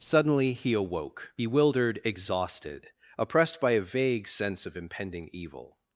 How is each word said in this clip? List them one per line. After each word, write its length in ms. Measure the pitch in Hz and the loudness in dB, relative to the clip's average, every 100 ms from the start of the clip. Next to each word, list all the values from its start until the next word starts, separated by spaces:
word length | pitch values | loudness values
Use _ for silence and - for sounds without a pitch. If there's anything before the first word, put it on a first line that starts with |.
Suddenly 500 | - 156 151 143 131 | 4 4 4 4 2
he 200 | 123 127 | 0 0
awoke, 580 | 107 95 85 71 - - | 0 0 -4 -6 -12 -14
bewildered, 640 | - 113 135 147 131 120 104 | -4 0 4 4 4 0 0
exhausted, 840 | 113 92 92 92 90 - 76 71 - _ - - | -4 0 0 0 0 -4 -6 -12 -16 _ -16 -6
oppressed 420 | 113 160 165 - | 0 2 2 2
by 100 | 127 | 2
a 120 | 113 | 2
vague 440 | 92 131 131 117 101 | 2 -2 0 0 -2
sense 380 | - 101 92 | -2 -2 -2
of 100 | 95 | -6
impending 540 | 90 85 - 98 87 82 | -6 -10 -8 -8 -8 -10
evil. 460 | 90 82 67 62 _ _ | -12 -12 -14 -18 _ _